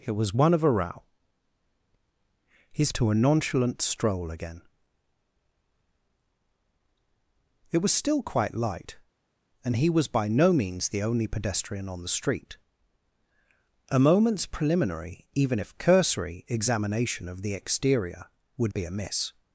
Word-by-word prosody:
It 125 - -6
was 105 -2 -2
one 150 +7 +4
of 165 -2 +1
a 155 - +4
row. 95 -7 -4 1.7
His 150 -2 +4
to 115 -4 0
a 105 - 0
nonchalant 130 0 +1
stroll 90 -7 0
again. 85 +1 -13 3.1
It 170 - 0
was 205 - +6
still 295 -1 +5
quite 105 - -3
light, 115 -6 -7 0.7
and 120 -2 -2
he 160 +8 +1
was 160 -5 +2
by 120 -3 -2
no 155 - +3
means 95 - 0
the 100 -1 -5
only 115 +1 -2
pedestrian 100 -2 -2
on 90 -2 -11
the 90 0 +1
street; - - -5 1.3
a 130 - +1
moment's 190 - +4
preliminary, 95 - -4
even 135 -3 0
if - - -12
cursory, 155 - +3
examination 110 -4 -1
of 90 +1 -13
the 105 -1 -5
exterior 110 0 0 0.3
would 115 -4 -3
be 100 -4 -6
amiss! 95 +1 -2
115 Hz, 130 wpm, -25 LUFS, 95-145 Hz, 3.1 s, was